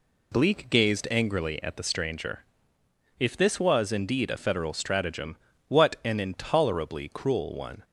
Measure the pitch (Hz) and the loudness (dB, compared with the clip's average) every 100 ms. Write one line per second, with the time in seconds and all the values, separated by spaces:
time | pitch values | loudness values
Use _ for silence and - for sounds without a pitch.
0 | _ _ _ 117 170 208 - 120 107 101 | _ _ _ 2 2 2 2 4 6 2
1 | - 117 113 98 80 78 78 - - - | 0 0 2 0 -2 -4 -8 -6 -4 -4
2 | 80 80 - - _ _ _ _ _ _ | -4 -6 -8 -10 _ _ _ _ _ _
3 | _ _ 123 - 196 - 180 135 101 107 | _ _ -2 2 0 2 2 2 2 -2
4 | 98 131 113 - - 90 80 - - 98 | -2 -2 -2 -2 -2 -2 -2 -6 -2 0
5 | 87 80 76 78 _ _ _ 139 156 - | -2 -6 -10 -12 _ _ _ 4 4 2
6 | 120 107 95 90 - 160 143 87 78 78 | -4 -2 -4 -6 0 2 2 0 -4 -6
7 | 73 - 135 117 78 69 65 64 _ | -8 -6 -2 -2 -4 -8 -10 -14 _